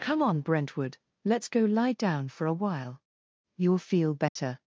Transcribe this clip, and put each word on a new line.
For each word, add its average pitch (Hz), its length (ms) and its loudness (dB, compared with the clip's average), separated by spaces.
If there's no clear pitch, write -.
"Come 311 220 0
on, 170 180 2
Brentwood; 143 560 -2
let's 226 240 0
go 226 160 2
lie 226 300 2
down 156 340 -2
for 156 200 -6
a 165 100 0
while. 143 460 -6
You'll 180 220 2
feel 160 380 2
better." 143 460 -4